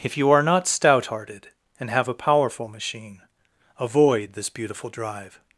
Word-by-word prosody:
If - - -6
you 140 0 +3
are 145 0 +7
not 180 +4 +2
stout 140 -9 +4
hearted, 105 -2 -11 0.3
and 120 - -10
have 130 +1 +1
a 125 - -4
powerful 145 -4 0
machine, 110 -2 -10 0.6
avoid 125 -5 +2
this 100 0 -6
beautiful 110 +1 -10
drive. 105 -5 -11
115 Hz, 160 wpm, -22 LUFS, 105-145 Hz, 0.6 s, are